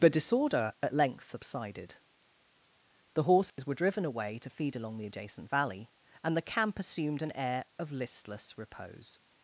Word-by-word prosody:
The 165 - +12
disorder 160 - +5
at - - 0
length 145 -4 +3
subsided. - - -6 1.2
The 155 - +4
horses 180 -6 +5
were 140 - -1
driven 190 +3 +2
away 115 -5 -3
to 125 - -8
feed 145 0 -3
along 110 -2 -6
the 110 -1 -7
adjacent 100 0 -10
valley, 125 -7 0 0.3
and 165 0 +2
the 165 - -2
camp 215 -3 +1
assumed 150 -5 0
an 155 -3 -4
air 130 -1 -1
of 170 -4 -6
listless 120 -6 -4
repose. 110 -3 -8
140 Hz, 160 wpm, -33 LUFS, 115-165 Hz, 1.2 s, The